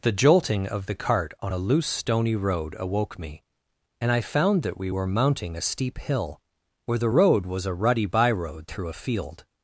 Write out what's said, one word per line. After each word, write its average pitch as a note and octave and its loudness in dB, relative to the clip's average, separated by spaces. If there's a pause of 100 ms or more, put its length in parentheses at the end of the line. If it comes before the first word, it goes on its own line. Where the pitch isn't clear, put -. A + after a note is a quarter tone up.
The A#2 2
jolting G#2+ 4
of G2+ -4
the G#2 -2
cart F#2+ 0
on F#2+ -2
a F#2 -2
loose A#2+ 0
stony A2+ 0
road F2+ -2
awoke F#2+ -2
me; D#2 -10 (580)
and A#2+ 2
I A#2+ 2
found E3+ 0
that F#2 -4
we F#2+ -4
were F#2+ 0
mounting G2+ 0
a F2+ -8
steep - -4
hill, F#2 -4 (460)
where A#2+ 0
the A#2 2
road A#2+ 4
was F#2 -4
a F#2+ -2
rutty A2 2
by A2+ 2
road D#2+ -6
through F2 -6
a D#2+ -6
field. F2+ -6 (180)